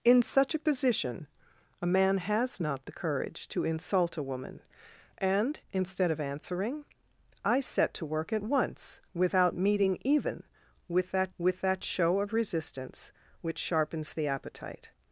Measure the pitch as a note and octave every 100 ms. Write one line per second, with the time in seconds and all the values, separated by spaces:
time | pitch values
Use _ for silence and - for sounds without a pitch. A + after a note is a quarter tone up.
0 | A#3+ B3 A#3+ - C4+ D4 - C4+ C4 A3+
1 | B2+ A#2+ D3 _ _ _ _ _ F3 F#3+
2 | F#3+ G3 G3 G#3+ B3 - D#3 C3+ - -
3 | E3 C#3+ - D#3+ - F#3+ D#3 D#3+ - F#3+
4 | E3+ - C3+ B2+ C3 - _ - - -
5 | - - F#3+ G3 B3 D4+ _ F#3+ F#3 -
6 | F3+ D#3 C#3 C#3+ - F3 G#3 D4+ D4 _
7 | _ _ _ _ G3 C4 - - E3 -
8 | D3 D#3 D#3 A3 G#3+ C4+ D3 B2+ - -
9 | _ E3+ F3+ F#3+ F3+ - G3 G#3 G3 F#3
10 | C4 D4 D3+ A2+ - _ _ _ - F3
11 | F3+ F#3+ F#3 - F3 F3+ F#3+ F#3 - -
12 | E3+ G3 G3+ A3 A3 E3 - - C3 -
13 | - _ _ _ E3 - - E3 D3+ D#3+
14 | D3+ - D3 C3+ - - G#2+ - - _
15 | _